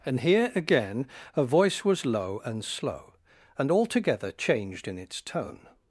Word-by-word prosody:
And 130 -3 -1
here 210 - +5
again 130 - +1 0.3
her 150 - +4
voice 175 - +3
was 195 -6 +2
low 105 -5 -2
and 110 -3 -6
slow, - - -6 0.4
and 140 +3 +1
altogether 225 +4 +2
changed 95 -2 -2
in 95 -2 -7
its 90 0 -9
tone. - - -8
135 Hz, 155 wpm, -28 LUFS, -, 0.4 s, here